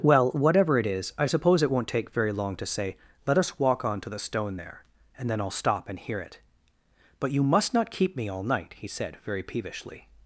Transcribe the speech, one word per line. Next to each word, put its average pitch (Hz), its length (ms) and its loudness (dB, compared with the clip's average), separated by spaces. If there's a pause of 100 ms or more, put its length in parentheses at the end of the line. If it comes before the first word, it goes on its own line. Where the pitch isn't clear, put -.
'Well, 135 280 6
whatever 156 480 4
it 110 80 0
is, 95 300 -4
I 151 80 2
suppose 170 360 4
it 139 100 2
won't 127 180 0
take 117 220 -2
very 107 220 0
long 98 240 -2
to 101 100 -8
say 98 300 -4 (300)
let 147 120 4
us - 200 -2
walk 131 260 2
on 104 160 -2
to - 80 -10
the 104 100 -8
stone 104 380 -4
there, 87 300 -12 (320)
and 123 120 -4
then 107 120 0
I'll 95 100 -2
stop - 380 -2
and 92 100 -8
hear 104 220 -6
it - 180 -14 (800)
but 135 120 -2
you 139 120 2
must 156 300 2
not 233 180 0
keep 185 260 0
me 110 120 -4
all 95 140 -6
night,' 110 340 -2
he - 100 -12
said, 87 380 -6
very 98 180 -4
peevishly. - 680 -10 (160)